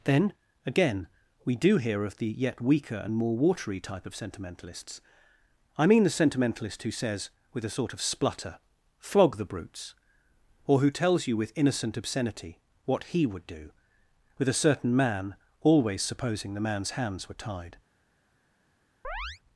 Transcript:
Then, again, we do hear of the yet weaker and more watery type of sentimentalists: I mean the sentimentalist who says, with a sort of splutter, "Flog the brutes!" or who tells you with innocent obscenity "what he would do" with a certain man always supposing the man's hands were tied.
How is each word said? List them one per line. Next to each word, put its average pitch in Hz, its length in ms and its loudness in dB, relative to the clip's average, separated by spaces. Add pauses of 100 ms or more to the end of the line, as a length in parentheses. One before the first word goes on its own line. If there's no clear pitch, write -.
Then, 147 300 4 (320)
again, 127 420 0 (380)
we 127 100 0
do 185 220 6
hear 110 260 0
of 101 140 -6
the 110 160 -4
yet 120 280 -4
weaker 123 360 2
and 110 200 -4
more 113 200 0
watery 127 440 0
type 95 260 -12
of - 100 -14
sentimentalists: 90 880 -12 (720)
I 151 100 2
mean 220 180 8
the 160 140 2
sentimentalist 123 680 0
who 110 80 -2
says, 104 380 -6 (220)
with 110 140 -6
a 107 100 -6
sort 117 160 -4
of - 100 -10
splutter, - 560 -4 (400)
"Flog 175 380 4
the 104 80 -8
brutes!" - 500 -12 (720)
or 139 120 4
who 143 120 4
tells 175 380 0
you 117 80 0
with 107 180 -4
innocent 135 440 0
obscenity 110 600 -6 (260)
"what 131 180 -2
he 170 220 0
would 95 200 -8
do" 78 260 -16 (680)
with 131 100 0
a 131 60 0
certain 127 420 2
man 101 400 0 (240)
always 123 420 4
supposing 107 520 -6
the 104 80 -4
man's 104 300 -2
hands 101 360 -6
were - 60 -14
tied. 87 420 -10 (1800)